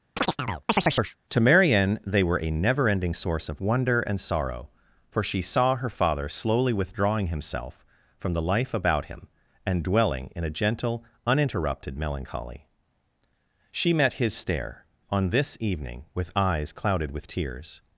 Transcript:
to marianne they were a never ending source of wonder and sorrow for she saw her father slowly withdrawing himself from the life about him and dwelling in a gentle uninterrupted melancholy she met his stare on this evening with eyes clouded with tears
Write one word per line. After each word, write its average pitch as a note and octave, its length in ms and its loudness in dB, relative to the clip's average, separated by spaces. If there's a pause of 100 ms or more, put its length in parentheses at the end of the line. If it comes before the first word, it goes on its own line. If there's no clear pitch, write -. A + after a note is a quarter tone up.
(1300)
to B2 120 2
marianne A#2 640 6
they G2 180 4
were E2+ 160 2
a D#2+ 100 0
never A2+ 380 2
ending F2+ 260 2
source E2 360 -2
of D2+ 140 -8
wonder A#2+ 400 2
and G2+ 200 -2
sorrow C2 480 -4 (400)
for G#2+ 160 -2
she - 160 -2
saw C3 360 2
her A#2+ 140 -6
father D2 380 0
slowly A#2+ 460 0
withdrawing G2+ 540 -2
himself C#2+ 560 -6 (340)
from F2+ 160 -4
the E2 80 0
life G2+ 320 0
about E2 320 0
him - 220 -16 (380)
and F2+ 160 0
dwelling F2+ 540 0
in E2+ 80 -4
a D#2 60 -2
gentle A2+ 520 -4 (240)
uninterrupted F#2+ 720 -2
melancholy C2+ 680 -6 (1040)
she E3+ 220 0
met C#3+ 200 2
his A#2 220 0
stare B1 480 -6 (260)
on F#2+ 200 2
this C3+ 300 0
evening D2 440 -4 (100)
with F2+ 220 -4
eyes F2+ 360 0
clouded E2+ 400 -2
with D2 140 -8
tears C#2 540 -8 (180)